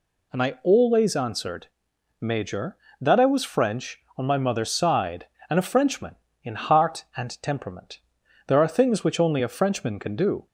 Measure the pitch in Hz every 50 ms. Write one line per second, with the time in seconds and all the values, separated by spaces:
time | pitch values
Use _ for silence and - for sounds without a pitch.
0 | _ _ _ _ _ _ - 127 127 135 - - - 180 196 233 247 233 233 226
1 | 226 190 - 151 127 117 - - - 95 87 87 - _ _ _ _ _ _ _
2 | _ _ _ _ 113 113 117 110 104 - - 101 113 185 - _ _ _ _ _
3 | 131 139 180 226 254 269 277 262 - - - 151 123 104 107 131 - - - _
4 | _ _ _ - 131 135 143 139 131 127 117 113 113 - - - 175 170 147 120
5 | 98 87 85 87 - _ _ _ - _ 151 180 180 - - 262 285 277 - -
6 | 104 85 - _ _ _ _ _ _ 123 110 - - - 156 156 165 156 - -
7 | - _ _ - 123 120 - _ - - 143 135 - - 90 90 _ _ - _
8 | _ _ _ _ _ _ _ _ _ - 135 143 156 156 - - 262 254 226 -
9 | - 165 - - 170 165 151 135 123 117 - - 190 202 196 - - 120 104 98
10 | - - 104 107 180 208 131 80 - _